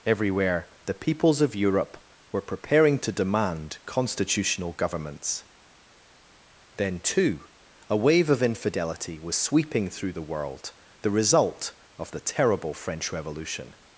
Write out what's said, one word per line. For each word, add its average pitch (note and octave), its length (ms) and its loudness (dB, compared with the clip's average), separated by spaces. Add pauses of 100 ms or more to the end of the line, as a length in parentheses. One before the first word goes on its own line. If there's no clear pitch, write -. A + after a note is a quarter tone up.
Everywhere G2 640 2 (180)
the G2 60 -4
Peoples D#3 480 2
of B2+ 140 2
Europe G2 480 0 (280)
were G2+ 100 -2
preparing D3 580 4
to A2+ 120 -2
demand F#2 760 0
constitutional G2 880 -2
governments. D#2 680 -4 (1300)
Then, F#2 220 -2
too, F#2+ 460 0 (440)
a G#2+ 60 4
wave D3+ 340 4
of C3 120 4
infidelity F2 760 -2
was E2 160 -6
sweeping C#3 560 0
through F#2 240 -6
the E2+ 80 -6
world, D2 520 -8 (280)
the G#2+ 100 0
result A2 640 2 (240)
of E2 140 -10
the D2+ 100 -8
terrible G2 520 0
French - 380 -8
Revolution. D#2 640 -8 (240)